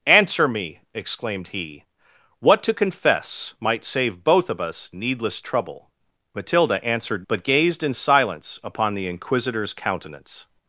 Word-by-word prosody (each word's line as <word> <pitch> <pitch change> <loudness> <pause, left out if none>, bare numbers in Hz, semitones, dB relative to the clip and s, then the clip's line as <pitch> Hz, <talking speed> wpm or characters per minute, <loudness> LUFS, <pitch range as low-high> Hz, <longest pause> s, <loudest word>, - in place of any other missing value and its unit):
"Answer 205 -7 +8
me," 100 - -6
exclaimed 100 -6 -6
he, 80 -7 -8 0.6
"what - - +6
to 225 - +1
confess 200 -4 0
might 110 0 -1
save 115 -9 -2
both - - +4
of - - -4
us - - -7
needless 115 +5 -4
trouble." - - -5 0.4
Matilda 170 -7 +1
answered 115 -5 -3
but 90 -5 -2
gazed 160 +4 +3
in 145 -3 0
silence 130 - +2
upon 105 -2 -2
the 95 -2 -5
inquisitor's 110 +4 -3
countenance. - - -7
115 Hz, 135 wpm, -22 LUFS, 95-135 Hz, 0.6 s, Answer